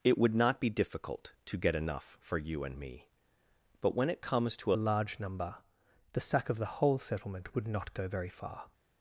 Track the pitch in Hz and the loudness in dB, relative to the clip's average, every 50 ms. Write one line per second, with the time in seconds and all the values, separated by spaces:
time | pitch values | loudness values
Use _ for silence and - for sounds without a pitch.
0 | _ 127 123 - 120 117 110 113 117 123 131 - 135 117 101 - 95 - - - | _ 4 6 6 4 4 6 4 4 4 2 2 -2 -2 2 0 0 0 -2 -10
1 | - - 64 - _ - - _ _ - - 90 - 85 80 78 78 80 76 67 | -6 -6 -8 -8 _ -18 -20 _ _ -8 -6 2 2 2 2 2 0 -2 -2 -4
2 | - - - _ - - 90 82 76 80 80 73 69 69 67 71 71 65 62 62 | -8 -14 -20 _ -8 -4 -4 -4 -2 -2 -4 -4 -4 -6 -6 -8 -10 -10 -12 -14
3 | - _ _ _ _ _ _ _ _ _ _ _ _ _ _ _ - 98 - 120 | -20 _ _ _ _ _ _ _ _ _ _ _ _ _ _ _ 0 2 2 4
4 | 127 156 - - - - 135 120 117 117 - - - 107 95 107 110 110 107 107 | 2 0 0 -4 -2 0 2 2 2 2 -2 -2 2 2 2 4 4 2 2 2
5 | 110 107 - - 107 95 95 92 92 85 - - _ _ _ _ _ _ _ _ | 0 -2 -6 -8 -8 -6 -4 -4 -4 -6 -6 -12 _ _ _ _ _ _ _ _
6 | _ _ - 123 - - - 131 - - 123 110 107 - - - 151 143 135 131 | _ _ -2 -2 0 2 2 2 2 0 -2 -2 -4 -6 0 2 4 4 4 2
7 | - - 117 95 - 101 95 92 92 - - 123 107 113 107 101 - - - - | -2 -4 -4 -4 -4 -8 -8 -8 -10 -4 -4 -4 -2 -2 -4 -4 -4 -4 -6 -6
8 | 95 92 113 123 104 110 - - - - - - - - _ _ _ _ _ _ | -4 -2 -2 -4 -4 -6 -8 -10 -10 -10 -10 -12 -14 -16 _ _ _ _ _ _